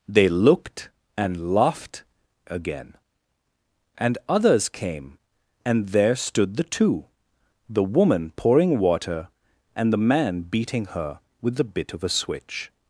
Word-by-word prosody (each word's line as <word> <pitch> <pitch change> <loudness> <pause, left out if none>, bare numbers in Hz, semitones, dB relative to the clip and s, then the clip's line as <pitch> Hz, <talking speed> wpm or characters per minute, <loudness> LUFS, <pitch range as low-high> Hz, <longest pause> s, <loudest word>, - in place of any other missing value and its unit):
They 100 -1 +6
looked 85 0 +2 0.3
and 90 -3 -3
laughed 105 - +1 0.4
again, 85 -1 -8 1.0
and 120 0 0
others 205 - +4
came, 75 -8 -9 0.5
and 115 -4 0
there 105 +4 +4
stood 105 -5 -1
the - - +1
two, 205 +6 0 0.6
the 105 -3 +1
woman 95 - +2
pouring 150 +4 +4
water 85 -1 -1 0.5
and 115 -1 +1
the 110 0 +1
man 120 - +2
beating 115 +5 -4
her 75 -6 -8 0.2
with 120 +2 -3
the 150 - +1
bit 105 - -7
of - - -11
a - - -2
switch. - - -4
105 Hz, 130 wpm, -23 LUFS, 90-120 Hz, 1.0 s, They